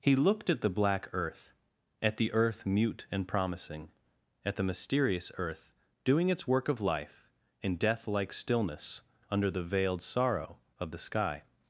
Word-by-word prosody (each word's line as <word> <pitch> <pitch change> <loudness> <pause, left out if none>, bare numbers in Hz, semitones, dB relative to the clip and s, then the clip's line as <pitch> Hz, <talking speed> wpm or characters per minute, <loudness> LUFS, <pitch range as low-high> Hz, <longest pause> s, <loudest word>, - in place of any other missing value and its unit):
He 140 -1 +6
looked 195 +10 +3
at 170 - +3
the 105 - +3
black 100 0 +1
earth, 90 -3 -4 0.5
at 110 0 +2
the 110 -2 +1
earth 115 0 +2
mute 105 +3 +1
and 95 -2 -1
promising, 90 -5 -2 0.6
at 100 0 -1
the - - -2
mysterious 95 +2 +1
earth - - -5 0.3
doing 160 +8 +5
its 180 - 0
work 130 +1 +2
of 140 -6 +1
life 75 -7 -2 0.3
in 95 -2 0
death 115 +5 +1
like 100 -2 -1
stillness 110 -11 -1 0.3
under 100 -1 +2
the 95 -2 -3
veiled 95 0 +1
sorrow 125 +3 0 0.2
of - - -5
the - - -8
sky. - - -2
100 Hz, 165 wpm, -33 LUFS, 95-120 Hz, 0.6 s, He